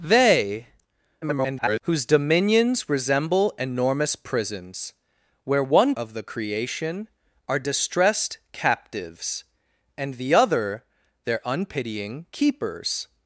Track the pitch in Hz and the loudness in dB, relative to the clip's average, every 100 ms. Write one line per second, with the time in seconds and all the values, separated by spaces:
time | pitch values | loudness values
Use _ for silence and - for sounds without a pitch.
0 | 160 233 247 156 101 107 120 _ _ _ | 4 6 8 6 4 -4 -10 _ _ _
1 | _ _ 156 143 131 135 - 214 - 160 | _ _ -4 0 -2 0 -2 0 0 -2
2 | - 151 143 170 202 220 233 247 - 143 | 4 4 4 0 4 4 4 0 -2 -2
3 | 123 139 160 185 202 - 131 127 127 139 | 2 0 2 2 2 0 -4 0 0 2
4 | 151 - - 127 101 101 90 92 - _ | -2 -4 -2 -2 -2 -8 -10 -12 -14 _
5 | _ _ _ _ - 139 135 160 262 269 | _ _ _ _ -2 0 4 4 4 0
6 | 113 110 - 117 107 104 123 - 160 180 | -6 -10 -8 -6 -4 -2 -4 -4 -6 -6
7 | 220 _ _ _ - 139 135 135 - 175 | -12 _ _ _ -4 -2 -2 -4 -2 2
8 | 190 214 - - _ - 139 117 _ 107 | 2 2 -6 -8 _ 0 2 2 _ -10
9 | 85 85 - - - _ _ _ _ - | -10 -10 -10 -10 -14 _ _ _ _ -6
10 | 139 123 127 175 240 139 104 110 _ _ | -6 -4 0 0 2 -2 -2 -8 _ _
11 | _ _ - 117 120 139 196 147 117 107 | _ _ -4 -4 -4 -4 -4 -6 -6 -6
12 | 101 135 170 - 294 277 104 82 - - | -8 -10 -14 0 0 0 -6 -6 -6 -8
13 | - _ | -10 _